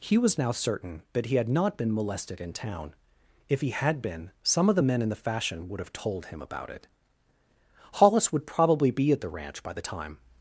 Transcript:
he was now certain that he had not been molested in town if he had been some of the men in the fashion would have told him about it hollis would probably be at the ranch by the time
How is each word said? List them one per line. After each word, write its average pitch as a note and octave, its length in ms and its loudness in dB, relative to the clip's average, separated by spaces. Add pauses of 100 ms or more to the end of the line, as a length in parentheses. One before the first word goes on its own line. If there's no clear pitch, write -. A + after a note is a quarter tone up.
he G#3 140 2
was A#3 220 2
now C3+ 120 2
certain F2+ 520 -4 (100)
that A#2+ 140 0
he B2+ 80 0
had A#2 120 4
not F3 300 0
been A2+ 160 0
molested G2+ 480 -4
in E2+ 120 -8
town E2 420 -8 (520)
if C#3 140 0
he C#3+ 80 0
had C#3+ 320 0
been E2+ 300 -8 (100)
some - 260 2
of G#3+ 80 4
the F3+ 60 4
men B2+ 220 2
in A2 80 0
the - 160 -6
fashion A2 420 -4
would F#2+ 120 -8
have F2+ 120 -10
told F#2+ 360 -6
him D#2+ 140 -10
about - 280 -10
it - 180 -16 (1080)
hollis G#3 360 6
would D3+ 140 -2
probably D3+ 460 4
be C#3+ 200 2
at C#3 80 2
the - 80 -8
ranch D2+ 340 -10
by E2+ 120 -8
the E2+ 80 -8
time D#2 400 -10 (220)